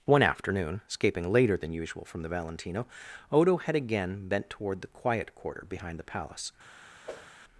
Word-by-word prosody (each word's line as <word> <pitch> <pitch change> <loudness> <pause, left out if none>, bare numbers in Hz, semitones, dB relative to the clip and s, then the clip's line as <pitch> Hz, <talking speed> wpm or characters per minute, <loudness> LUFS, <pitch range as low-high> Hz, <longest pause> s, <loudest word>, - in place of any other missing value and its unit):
One 140 0 +9
afternoon, 95 -4 +1
escaping 85 +1 +1
later 125 +2 +7
than 75 +1 -7
usual 80 0 -7
from 85 - -9
the 80 - -6
Valentino, 80 -2 -5 0.4
Odo 170 +5 +7
had 160 -1 -2
again 100 -8 -1
bent 100 +1 -1
toward 95 -3 -5
the - - -10
quiet - - -2
quarter - - -9
behind 85 -2 -8
the - - -10
palace. - - -7
95 Hz, 160 wpm, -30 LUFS, 85-120 Hz, 0.4 s, One